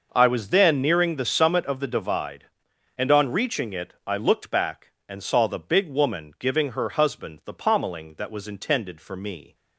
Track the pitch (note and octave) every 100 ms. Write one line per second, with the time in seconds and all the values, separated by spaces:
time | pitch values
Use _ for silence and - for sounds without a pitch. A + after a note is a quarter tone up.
0 | _ - B2+ B2 G2 F3+ F#3 D3 C#3 F3
1 | F3 D#3+ D#3+ - D#3+ F3+ D3 C3 C3+ A2+
2 | G2 F#2 D2 C#2+ _ _ _ _ _ -
3 | C3 D3 C#3 D3+ A#3+ - A#2 F#2 F2 _
4 | - G2+ A#2+ G#3+ - G#2+ E2+ D#2+ _ _
5 | - G2 - B2+ A2 F#2+ D#2+ F3+ F3+ C3+
6 | C#3 F2+ D2+ _ B2+ C3+ C#3+ A#2 A2+ -
7 | D3+ - E2+ D2+ - F#2+ G#3+ G#3+ G#2+ E2+
8 | D#2+ D#2+ G2+ G#2+ G2 G2 - C#3 F2+ D#2+
9 | - F#2 G2+ E2+ C2+ _ _